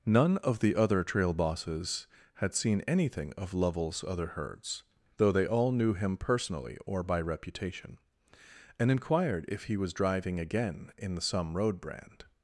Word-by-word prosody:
None 125 - +6
of 130 - 0
the 110 -1 +4
other 105 -4 +4
trail 90 0 +2
bosses 80 0 -2 0.3
had - - -2
seen 105 -3 +3
anything 140 - 0
of 95 -1 -7
Lovell's 90 -2 0
other 90 -3 -3
herds, - - -7 0.3
though 105 -2 +6
they 95 -1 +4
all 120 +3 +3
knew 115 -3 +3
him 95 -1 -1
personally 95 - -2
or 95 -2 -3
by 90 -1 0
reputation, 80 -1 -6 0.8
and 120 +2 +4
inquired 135 - +2
if 100 0 -6
he 110 - -1
was 95 -3 -2
driving 95 -2 0
again 95 +2 -3
in 95 -3 -5
the 85 - -7
some 85 -2 -1
road 100 -2 0
brand. - - -13
95 Hz, 165 wpm, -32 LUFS, 85-110 Hz, 0.8 s, None